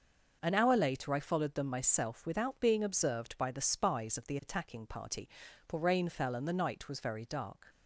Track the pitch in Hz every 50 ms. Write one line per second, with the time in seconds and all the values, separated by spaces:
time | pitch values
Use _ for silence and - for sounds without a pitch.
0 | _ _ _ _ _ _ _ _ - 170 196 202 233 254 254 226 165 135 135 -
1 | - 147 139 147 - - 175 156 151 147 - 151 139 139 127 127 120 - - -
2 | 127 113 117 - - 170 165 208 233 269 - _ - 233 220 214 208 202 190 -
3 | - 143 120 117 113 - - - 131 127 123 - - - - - - 196 151 120
4 | 110 110 - - 113 - 143 139 - - - 190 160 - - 113 110 - - 110
5 | 107 107 - 110 101 _ - - - - - - _ - - 160 160 180 185 185
6 | 180 170 - - 139 127 123 123 139 160 175 185 175 139 113 - - - 139 -
7 | - 123 110 110 117 - 156 143 110 98 - _ - - _ _ _